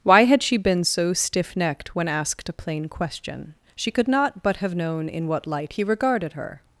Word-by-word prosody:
Why 190 +3 +10
had 270 +2 +6
she 270 -3 +2
been 190 -4 +2
so 175 +1 +2
stiff 180 -1 0
necked 165 -6 -3
when 170 -1 -1
asked 150 +2 -2
a - - -6
plain 155 -1 -6
question? 160 -1 -8 0.2
She 230 - -3
could 245 +1 +1
not 270 -6 +2
but 200 0 +1
have 195 -3 -4
known 160 -2 -3
in 165 0 -5
what 160 -1 -3
light 150 -1 -5
he 210 - -1
regarded 220 - 0
her. - - -11
175 Hz, 210 wpm, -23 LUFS, 160-215 Hz, 0.2 s, Why